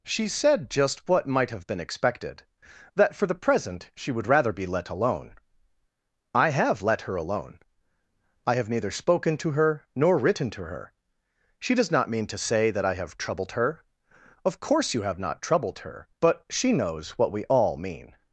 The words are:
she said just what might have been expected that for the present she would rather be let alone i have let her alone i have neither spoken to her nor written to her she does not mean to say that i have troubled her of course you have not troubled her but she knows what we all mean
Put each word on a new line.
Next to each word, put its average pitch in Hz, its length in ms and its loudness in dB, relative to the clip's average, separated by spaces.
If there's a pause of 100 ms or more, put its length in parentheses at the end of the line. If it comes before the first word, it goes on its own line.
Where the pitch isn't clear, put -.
she - 240 -4
said 233 440 2
just - 360 0
what 180 200 2
might 131 240 2
have 113 160 -10
been 98 120 -4
expected 80 640 -2 (540)
that 196 180 4
for - 140 -2
the 180 80 -2
present 135 600 -2
she - 160 -6
would 113 140 -2
rather 127 260 4
be 95 140 -6
let 90 240 -4
alone 87 460 -2 (1000)
i 139 160 4
have 156 320 0
let 104 200 2
her 101 140 -6
alone 82 440 -6 (880)
i 123 80 2
have 120 120 -2
neither 113 220 -2
spoken 165 480 0
to 160 140 -2
her 151 340 0 (100)
nor 165 220 4
written 143 400 0
to 98 60 -10
her 80 300 -12 (680)
she - 160 0
does 214 160 2
not 143 180 2
mean 110 160 -2
to 98 140 -8
say 110 320 2
that 95 140 -2
i 95 100 0
have 87 240 -8
troubled 92 340 -6
her 127 320 -2 (640)
of - 160 -2
course - 340 0
you 110 80 0
have 95 160 -4
not 87 240 -6
troubled 139 380 -2
her - 260 -16 (140)
but - 280 4
she - 220 0
knows 85 480 -2
what 90 140 2
we 104 140 -4
all 107 280 2
mean 78 400 -10 (180)